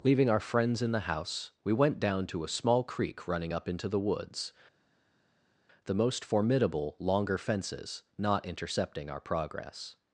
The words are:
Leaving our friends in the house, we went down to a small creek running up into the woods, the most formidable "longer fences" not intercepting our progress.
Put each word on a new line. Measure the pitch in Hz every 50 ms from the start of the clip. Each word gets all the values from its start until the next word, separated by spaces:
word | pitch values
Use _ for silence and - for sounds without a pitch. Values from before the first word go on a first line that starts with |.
| -
Leaving | 131 139 127 139
our | 123 107 107
friends | - - - 117 117 120 120 107
in | 120 113
the | 117 107
house, | 98 87 80 78 - - - - - - _ _ _
we | 98
went | 110 120 139 151 - -
down | 117 104 98 95 95
to | - - 90 78
a |
small | - - - - 120 120 127 123
creek | - - - 104 - - - -
running | - 85 85 85 82
up | 82 82 -
into | - 90 85 - 98
the | 104 101
woods, | 98 104 87 - 90 - - - - - _ _ - - _ _ _ _ _ _ _ _ _ _ _ _ _ _ _ _ _ _ _ _ - _ _
the | - 95
most | 101 113 123 127 - -
formidable | - 113 107 104 113 131 135 117 90 80 76 73 73 - _
"longer | 85 92 95 101 104 98 95
fences" | - - - 110 98 95 - - - - - - - _ _ _
not | - 101 104 101 95 -
intercepting | 90 85 - 82 85 - - 92 - - 80 73 73
our | 71 69
progress. | _ - 90 82 78 76 - - - 76 - - - - - _ _ _